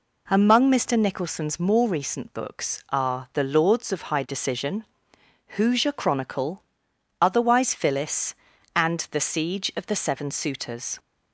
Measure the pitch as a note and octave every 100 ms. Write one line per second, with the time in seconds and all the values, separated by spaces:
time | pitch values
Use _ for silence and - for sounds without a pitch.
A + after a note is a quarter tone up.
0 | _ _ - G3 G#3 A3+ C4+ B3+ - A#3
1 | G#3 - F3 - D3+ - F3+ A3 A#3+ D#3+
2 | C#3 - - - - - - - _ C#3
3 | C3 B2+ B2+ - C3+ D3+ E3+ A#3 - F#3
4 | - D3 C3 C3+ - B2 C#3+ G3+ - _
5 | _ _ _ _ _ - A3+ B3 C#4+ -
6 | F#3 C3+ C3 - C3+ F#3+ _ _ _ _
7 | _ _ F#3 A#3 A#3 B3 B3+ - D#3 C#3
8 | D3+ - - - _ _ _ F3 E3 E3
9 | - D3+ D3 E3 D#3+ F#3+ - - - G#3
10 | - C#3 C#3+ - D#3 C3 - A#2 - -
11 | _ _ _